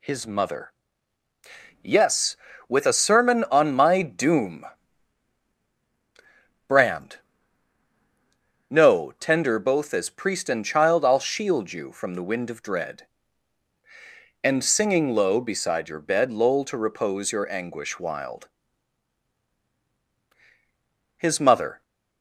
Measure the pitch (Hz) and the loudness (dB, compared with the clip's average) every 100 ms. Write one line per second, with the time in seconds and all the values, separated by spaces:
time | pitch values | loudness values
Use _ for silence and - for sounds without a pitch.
0 | - 135 113 101 92 - - _ _ _ | -8 -8 -6 -4 -2 -4 -12 _ _ _
1 | _ _ _ _ - - - _ - 170 | _ _ _ _ -20 -20 -20 _ 2 4
2 | 190 - - - - - - 131 135 - | 4 0 -4 -6 -20 -20 -2 0 2 0
3 | - 220 247 233 - 139 151 131 151 185 | 4 4 4 0 2 2 2 4 4 4
4 | 160 - 131 160 98 80 - _ _ _ | -2 -2 2 2 0 -8 -18 _ _ _
5 | _ _ _ _ _ _ _ _ _ _ | _ _ _ _ _ _ _ _ _ _
6 | _ _ _ _ _ _ _ 135 113 80 | _ _ _ _ _ _ _ 2 2 -2
7 | 69 - _ _ _ _ _ _ _ _ | -12 -20 _ _ _ _ _ _ _ _
8 | _ _ _ _ _ _ _ 147 151 92 | _ _ _ _ _ _ _ 6 6 6
9 | 69 - - 160 147 110 101 139 147 95 | -2 -8 0 0 2 0 0 0 -2 -6
10 | - - 196 180 - 117 101 151 160 170 | -6 -6 -6 -4 -4 -4 -2 2 4 4
11 | 135 131 - - 208 151 87 85 69 - | 4 2 0 -4 -2 -2 -4 -12 -12 -10
12 | 101 90 90 117 117 117 - 90 73 64 | -8 -8 -6 -6 -6 -10 -6 -6 -6 -12
13 | - _ _ _ _ _ _ _ _ - | -20 _ _ _ _ _ _ _ _ -20
14 | - - _ _ 135 135 - - 214 180 | -20 -20 _ _ -2 0 0 0 2 0
15 | 143 110 95 110 120 95 - 82 82 78 | 2 0 2 0 -2 -6 -4 -4 -6 -14
16 | 76 98 131 107 117 139 135 127 110 - | -4 -2 -2 0 2 0 -4 -4 -6 -4
17 | 107 98 101 107 98 95 87 76 69 - | -4 -4 -6 -6 -6 -8 -10 -10 -12 -8
18 | 85 73 67 57 - _ _ _ _ _ | -8 -8 -10 -14 -20 _ _ _ _ _
19 | _ _ _ _ _ _ _ _ _ _ | _ _ _ _ _ _ _ _ _ _
20 | _ _ _ _ _ _ _ _ _ _ | _ _ _ _ _ _ _ _ _ _
21 | _ _ 165 151 143 110 76 - _ _ | _ _ -4 2 4 4 2 -10 _ _
22 | _ _ | _ _